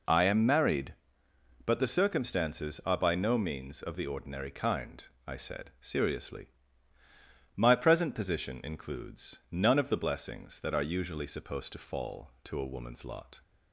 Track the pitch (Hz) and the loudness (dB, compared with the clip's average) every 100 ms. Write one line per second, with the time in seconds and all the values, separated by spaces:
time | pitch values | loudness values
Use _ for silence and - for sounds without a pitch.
0 | - 82 92 107 113 147 131 71 69 - | 6 6 6 6 4 4 4 2 -2 -14
1 | _ _ _ _ _ - - 117 123 - | _ _ _ _ _ -8 0 2 2 2
2 | 202 170 123 92 80 - 76 - 90 90 | 2 2 0 0 -2 -2 -6 -4 0 2
3 | 87 87 104 120 92 69 67 76 87 87 | 2 2 2 2 0 -4 -6 -8 -8 -4
4 | 71 69 67 67 69 - 117 85 64 - | -4 -4 -6 -8 -8 -4 -2 -2 -6 -14
5 | - _ - 65 - - - _ - 139 | -20 _ -12 -8 -8 -10 -12 _ -4 0
6 | 101 65 - 50 50 _ _ _ _ _ | 0 -2 -8 -12 -14 _ _ _ _ _
7 | - - - - _ - 117 123 165 165 | -20 -20 -20 -20 _ 4 6 8 8 6
8 | 170 113 92 80 - 64 73 78 - 67 | 4 -2 -2 -2 -2 -8 -8 -8 -6 -6
9 | 53 53 - - _ 90 107 139 127 78 | -6 -10 -12 -12 _ 2 4 4 2 0
10 | 80 71 - 55 - - 78 73 76 90 | 0 -2 -6 -10 -12 -8 -2 0 0 -2
11 | 85 78 71 - - 69 - - - 69 | -2 -4 -4 -6 -6 -6 -6 -12 -6 -6
12 | 58 50 53 _ - 73 67 65 58 60 | -4 -8 -14 _ -8 -6 -4 -6 -10 -10
13 | 62 52 - - _ _ _ | -10 -10 -12 -20 _ _ _